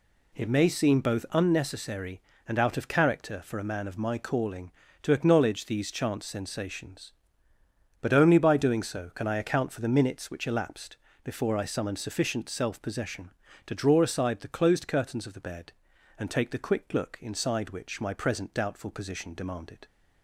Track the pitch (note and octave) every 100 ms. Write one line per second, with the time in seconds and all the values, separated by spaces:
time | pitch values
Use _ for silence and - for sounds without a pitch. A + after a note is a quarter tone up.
0 | _ _ _ - A2 C3 F3 - D3 C3+
1 | B2 A#2 - D#3+ F3+ E3 C#3 C3 - G2
2 | F#2 F#2+ _ _ - A2+ A#2 - - -
3 | D3+ - - G2 - G#2+ G#2 G#2 G2+ F#2
4 | A2 A#2+ - B2+ A2 F#2 F2+ _ _ _
5 | - C#3+ E3 E3 A#2+ G#2 - G#2 G2+ -
6 | A#2+ G2 - G#2+ F#2+ - F#2+ - - F#2
7 | - _ _ _ _ _ _ _ _ _
8 | A#2 C3 D#3+ E3+ D#3 D3 C#3 A#2 - G2+
9 | F2 - A2 G#2+ - C#3 C3 - A2+ C3
10 | B2+ - - - - A#2 F#2 - - -
11 | _ _ - - A#2 G#2 G2+ - G#2 G2
12 | - - D#3 A#2+ - - A#2+ - - G#2+
13 | G2 - F#2 _ _ - - G2+ C3+ D#3
14 | E3 - B2 A2+ - - E3+ F3 - D3
15 | B2+ A#2 G#2+ F#2+ - E2+ E2+ _ _ _
16 | _ - G#2+ - B2 B2+ - G3 _ A#2
17 | - - A#2 G2+ C3+ A2+ G2+ F#2+ - -
18 | G2+ G2 B2+ A2+ G2 - G#2 - G#2 -
19 | G2 F2+ F2+ E2 F#2 F2+ D#2+ - - _
20 | _ _